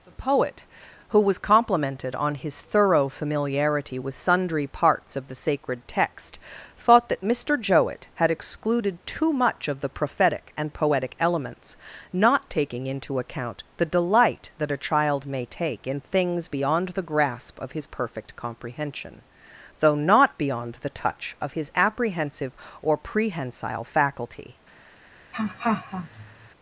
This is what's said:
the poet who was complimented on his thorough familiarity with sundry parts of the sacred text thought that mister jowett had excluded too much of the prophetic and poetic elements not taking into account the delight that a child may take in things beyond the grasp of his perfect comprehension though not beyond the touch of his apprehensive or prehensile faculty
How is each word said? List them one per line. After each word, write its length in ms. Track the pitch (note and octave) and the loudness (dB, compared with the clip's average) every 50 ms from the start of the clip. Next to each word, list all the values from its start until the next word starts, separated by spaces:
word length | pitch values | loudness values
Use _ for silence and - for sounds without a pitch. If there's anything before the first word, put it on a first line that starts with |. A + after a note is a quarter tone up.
| _ | _
the 80 | F#3 | -16
poet 540 | - - - B3+ C#4+ B3+ D#3+ - - - - _ - - - - - - - _ | -16 -8 -2 2 2 2 2 0 -2 -12 -20 _ -20 -20 -20 -20 -20 -20 -10 _
who 120 | - G#3+ | 4 4
was 160 | G#3 G3 F#3 | 6 6 2
complimented 760 | - - - G#3 A3+ A#3 - F#3+ D#3 D3 C3+ C3+ C3+ - C3 B2 | 0 4 6 6 6 6 4 2 2 2 0 -2 -4 -6 -6 -2
on 180 | - D3 D3 D3 | -2 -2 -2 -2
his 260 | C3+ - D3+ - - | -2 -4 -4 -4 -4
thorough 480 | - - - G#3 G#3 G3 F3 D3+ C#3 | -4 2 4 4 6 6 6 4 4
familiarity 920 | C3+ - - D3+ D3 D3+ D3 C#3+ C#3+ C#3 C#3 D3 D3+ D3+ D3 C3+ - B2+ | 2 -2 -4 -4 -2 0 0 0 0 0 2 2 2 0 0 -2 -4 -8
with 180 | C3 C3+ C3+ C3+ | -6 -6 -6 -4
sundry 500 | - - F#3 F3+ F#3 F#3 F3 E3 D3+ C#3+ | -2 2 2 4 2 2 0 0 -2 -2
parts 520 | - - - - D#3+ C#3 - - - - | -4 -2 4 4 4 4 4 -2 -6 -8
of 100 | C#3 C3 | -8 -8
the 80 | - C3 | -6 -4
sacred 540 | - - D#3+ C#3+ C#3 - - B2+ A#2+ - - | -2 0 0 0 -2 -2 -6 -8 -6 -8 -6
text 500 | - G3+ E3 - _ - - - - - - - - - - - - | 0 0 0 0 _ -6 -6 -6 -6 -10 -16 -18 -18 -18 -18 -20 -20
thought 360 | - - - A#3+ A#3+ A#3 - | -4 6 8 8 8 8 2
that 120 | F3 - | -4 -2
mister 360 | F#3+ G#3 A#3+ - - - D4 | 0 0 0 0 2 0 -2
jowett 500 | C4 G3+ - F#3+ D#3 B2+ F#2 - - - - _ | -2 2 4 4 4 4 4 -2 -8 -14 -20 _
had 180 | - E3 D#3+ | 0 2 2
excluded 760 | E3 - - - - - - A3 A#3 A#3+ G3+ G3+ F3 F3 _ | 2 0 0 -2 -2 -2 0 0 0 0 0 -2 -6 -4 _
too 280 | - - - D4+ D#4+ D4+ | -8 -2 0 0 2 2
much 340 | B3+ B3+ G#3+ - - - | 2 2 0 0 -2 -6
of 140 | - C#3 C3+ | -6 -4 -4
the 80 | - C3+ | -4 -6
prophetic 640 | _ - D3+ C#3 - - F#3+ E3+ - - _ - _ | _ -4 -4 -4 0 2 2 2 2 -2 _ -12 _
and 180 | - D3+ D3+ - | -6 -6 -6 -2
poetic 440 | - D#3 D3+ D3 C3 B2+ B2 - - | 0 2 2 2 0 0 -4 -4 0
elements 560 | E3+ E3+ F3 D#3+ C3 A#2+ - _ - - - - - - - - - - - | 0 0 0 0 -4 -6 -10 _ -8 -8 -8 -8 -14 -20 -20 -20 -16 -6 0
not 360 | F3+ G3+ A#3 C4+ - - _ | 2 4 4 4 2 -2 _
taking 360 | - E3 D3 - - B2 C3 | -2 -2 -2 -2 -4 -6 -6
into 340 | C3 C3+ C#3 - - C#3 B2+ | -6 -6 -6 -6 -4 -4 -4
account 460 | B2 - - C#3+ B2+ A#2+ G2+ - - _ _ | -4 -4 -8 -8 -6 -6 -8 -12 -18 _ _
the 80 | - E3+ | -4 -2
delight 680 | D#3 F3+ F3+ F3 F3 G3+ A3+ A#3+ E3 A#2 - - - _ | 0 0 0 0 4 4 4 4 4 2 -4 -12 -14 _
that 140 | - D3+ C#3 | -6 -4 -4
a 60 | C#3+ | -4
child 480 | C#3 - - D#3+ D3+ D3+ D3 C#3+ C#3 C#3 | -6 -4 -2 0 2 2 2 0 -2 -4
may 180 | C#3+ C3+ C3 B2 | -6 -6 -6 -6
take 420 | - - - F3 D#3 A#2 - - | -6 -4 -4 -2 -4 -4 -4 -6
in 140 | B2+ C#3 C#3+ | -6 -6 -6
things 480 | - _ - F#3+ F3+ F3 F3 F3 D#3+ | -6 _ 0 0 2 2 -2 -2 -4
beyond 440 | - - C3+ C3+ C3+ D#3 E3+ F#3 F3+ | -4 -4 -2 0 2 2 0 0 -2
the 120 | F3 G3 | -4 -6
grasp 580 | F3 D#3 D#3 D3+ D3 C3+ A#2+ A2+ - - - - | -6 0 2 2 2 2 0 -6 -8 -10 -8 -8
of 120 | - D3 | -12 -8
his 160 | - D#3 D3 | -6 -8 -8
perfect 480 | - - - B2+ A#2 - - - - - | -6 -4 -6 -6 -4 -4 -10 -12 -12 -14
comprehension 880 | - - A#2+ A#2 _ - A#2+ A#2+ D3 D3+ D3 C#3 - - - A#1+ - _ _ _ - - - - - - - - - | -10 -10 -10 -8 _ -12 -12 -8 -6 -8 -6 -6 -10 -12 -12 -18 -20 _ _ _ -20 -20 -20 -20 -20 -20 -20 -4 2
though 160 | - D3+ D3 | 4 4 4
not 420 | D3 D3 E3+ G3+ B3 C#4 - - | 4 4 4 6 6 6 4 2
beyond 380 | - D3+ C#3 B2+ A#2+ A#2+ A#2+ A2+ | -4 -4 -4 -4 -4 -6 -10 -12
the 180 | - - C#3+ _ | -8 -10 -8 _
touch 420 | - - G2+ - - - - - _ | -2 -4 -4 -4 -4 -12 -12 -8 _
of 120 | - C#3+ - | -10 -6 -6
his 180 | E3 D3+ - - | -6 -6 -2 0
apprehensive 800 | F#3 F#3 G#3+ G#3 - A#3+ A3 F3 F3 D#3 D3 - - C#3+ B2+ - - - - - - - | 0 0 0 0 -2 -4 -2 -2 -2 -4 -4 -4 -6 -8 -8 -10 -14 -20 -20 -18 -6 0
or 140 | D#3 D3+ | 0 0
prehensile 840 | D3 - - - G#3 A3 A3 E3+ E3 C3+ B2 - - - A2+ A#2 G#2+ A#2 | 0 -2 -4 -2 -2 -2 -2 -4 -6 -6 -6 -8 -8 -6 -6 -6 -6 -8
faculty 760 | - - D#3 C#3+ C#3+ - - A#2+ - - - - - - _ _ - - - - - - - - - - - - - - - A3 G3+ - - - A#3 G#3+ D#3 - - F#3+ F#3 E3 - - - - - - - - - - _ | 0 2 2 2 2 0 -6 -10 -10 -10 -16 -16 -18 -20 _ _ -20 -20 -20 -20 -20 -20 -20 -20 -20 -20 -20 -20 -14 -6 -6 -6 -6 -6 -4 -2 -2 -2 -2 -4 -10 -10 -10 -10 -12 -16 -20 -20 -20 -20 -20 -20 -20 -20 _